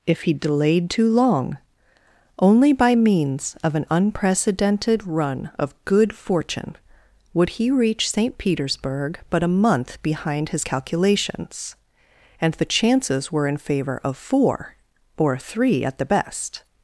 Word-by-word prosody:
If 165 -1 +1
he 170 - +2
delayed 155 +4 +1
too 225 +3 +2
long, 245 +2 +2 0.8
only 230 +10 +7
by 245 -2 +4
means 170 - +1
of 160 -1 0
an 155 - -1
unprecedented 205 +3 +1
run 155 -6 -4
of 145 -1 -4
good 210 +1 +3
fortune 175 -6 -4 0.6
would 175 +1 +3
he 230 +2 -2
reach 230 -5 +2
Saint 235 +6 -1
Petersburg 140 -3 -3
but 170 -1 0
a 175 +1 +1
month 190 - +1
behind 155 -1 -3
his 160 - -3
calculations. 170 +10 -2 0.6
And 160 -1 +1
the 160 - -2
chances 225 - +1
were 150 -2 0
in 145 +1 -2
favor 140 -2 -4
of 135 -1 -3
four, 270 - -1 0.4
or 145 -5 +1
three 225 - 0
at 135 0 -5
the - - -3
best! - - -3
170 Hz, 140 wpm, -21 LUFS, 145-220 Hz, 0.8 s, only